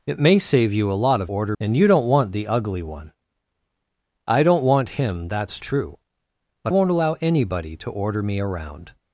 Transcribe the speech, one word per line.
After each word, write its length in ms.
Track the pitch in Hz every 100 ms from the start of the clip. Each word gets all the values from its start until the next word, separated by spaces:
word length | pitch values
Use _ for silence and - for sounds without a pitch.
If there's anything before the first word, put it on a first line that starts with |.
"It 140 | - 147
may 200 | 147 196
save 340 | - 131 113
you 180 | 104 104
a 20 |
lot 280 | 98 127 123
of 100 |
order. 300 | 90 98 104 107
And 160 | 104 120
you 120 | 202
don't 180 | 175 120
want 260 | 139 110
the 160 | 104 104
Ugly 340 | 117 104 92
One." 300 | 82 76 78 _ _ _ _ _ _ _ _ _ _ _ -
"I 160 | 120
don't 200 | 156 175
want 260 | 131 135 123
him; 380 | - 127 87 85
that's 300 | 104 104 -
true. 400 | - 143 80 - _ _ _ _ _ _
But 100 | -
won't 220 | 190 185
allow 260 | 170 160 160
anybody 560 | 165 165 104 92 80 80
to 140 | -
order 300 | 104 104 104
me 180 | 101 98
around. 540 | 101 87 76 73 76 _ _